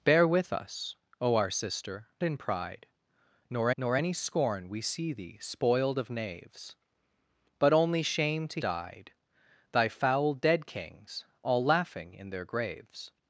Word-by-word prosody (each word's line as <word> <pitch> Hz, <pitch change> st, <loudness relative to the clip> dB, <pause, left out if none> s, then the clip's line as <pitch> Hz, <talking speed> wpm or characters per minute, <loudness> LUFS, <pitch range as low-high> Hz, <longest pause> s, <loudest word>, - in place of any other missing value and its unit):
Bear 165 Hz, +3 st, +8 dB
with 180 Hz, +2 st, +2 dB
us, -, -, -5 dB, 0.2 s
O 120 Hz, -1 st, +3 dB
our 105 Hz, -4 st, +2 dB
sister, 100 Hz, 0 st, -4 dB, 0.2 s
in 165 Hz, -4 st, 0 dB
pride, 90 Hz, -8 st, -5 dB, 0.6 s
Nor 120 Hz, 0 st, +1 dB
Nor 125 Hz, 0 st, +1 dB
any 165 Hz, +7 st, +1 dB
scorn 110 Hz, -, -1 dB
we 105 Hz, +2 st, -6 dB
see 165 Hz, +9 st, -2 dB
thee 95 Hz, -, -11 dB
spoiled 130 Hz, +3 st, +1 dB
of 130 Hz, -, -5 dB
knaves, 110 Hz, -7 st, -9 dB, 0.8 s
But 145 Hz, +1 st, +7 dB
only 165 Hz, +1 st, +5 dB
shame 155 Hz, +1 st, +1 dB
to 160 Hz, +1 st, -5 dB
died, 85 Hz, -, -5 dB, 0.6 s
Thy 115 Hz, -1 st, +5 dB
foul 135 Hz, +6 st, +2 dB
dead 160 Hz, +3 st, +3 dB
kings -, -, -10 dB, 0.2 s
all 125 Hz, -1 st, +2 dB
laughing 155 Hz, -, +1 dB
in 95 Hz, +1 st, -14 dB
their 90 Hz, -1 st, -7 dB
graves. -, -, -6 dB
130 Hz, 145 wpm, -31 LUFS, 105-155 Hz, 0.8 s, Bear